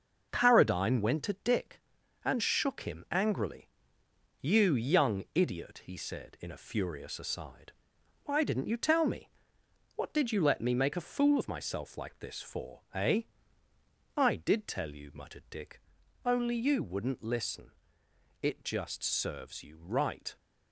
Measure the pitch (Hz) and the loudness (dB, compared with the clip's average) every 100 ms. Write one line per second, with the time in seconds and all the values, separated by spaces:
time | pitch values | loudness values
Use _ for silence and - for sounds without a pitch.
0 | _ _ _ - 247 233 135 90 98 127 | _ _ _ 2 8 8 8 4 2 2
1 | 104 147 170 190 - 247 - - _ _ | 2 0 -2 -2 0 0 0 -20 _ _
2 | _ _ - 247 - - 277 - - 80 | _ _ -2 0 0 0 -2 -4 -8 -8
3 | - 180 214 156 92 67 - _ _ _ | -2 0 2 0 -2 -4 -18 _ _ _
4 | _ _ _ _ 143 220 196 127 123 170 | _ _ _ _ 2 4 4 2 4 4
5 | 135 98 - - 156 85 78 - - 92 | 4 0 -2 0 2 0 -8 -14 -12 -10
6 | - 78 64 - 87 73 - 107 90 73 | -8 -8 -10 -12 -12 -10 -4 -2 -2 -4
7 | 71 - - - 73 - - _ _ _ | -8 -10 -8 -8 -10 -14 -20 _ _ _
8 | _ _ - 285 240 123 165 233 - 330 | _ _ -2 0 0 0 -2 -2 2 4
9 | 302 - - _ _ _ _ _ _ - | 2 0 -10 _ _ _ _ _ _ -8
10 | - 302 240 208 147 - 117 123 139 180 | -2 -2 0 2 4 4 2 2 0 -2
11 | - - 285 285 - 80 - 82 73 - | -6 2 4 4 0 -6 -4 -6 -6 -8
12 | 69 - 69 - - 87 64 62 _ 95 | -10 -10 -12 -10 -8 -8 -8 -14 _ 0
13 | 104 208 - _ _ _ _ _ _ _ | 2 2 -2 _ _ _ _ _ _ _
14 | _ - 254 101 - 226 - - 78 73 | _ 0 2 2 2 0 0 -6 -6 -6
15 | 73 73 73 85 - 80 76 - _ - | -12 -12 -14 -16 -12 -10 -10 -16 _ -20
16 | _ _ 247 247 240 240 247 277 104 95 | _ _ -2 0 0 0 0 0 0 -2
17 | 131 131 110 120 - - - _ _ _ | -2 -4 -4 -4 -4 -10 -16 _ _ _
18 | _ _ _ _ 143 - - 107 85 - | _ _ _ _ -4 -4 -4 -4 -4 -6
19 | - - 90 73 65 - 73 80 85 123 | -4 -4 -4 -6 -10 -14 -16 -16 -4 -2
20 | 143 - - - _ _ _ | 0 -4 -12 -16 _ _ _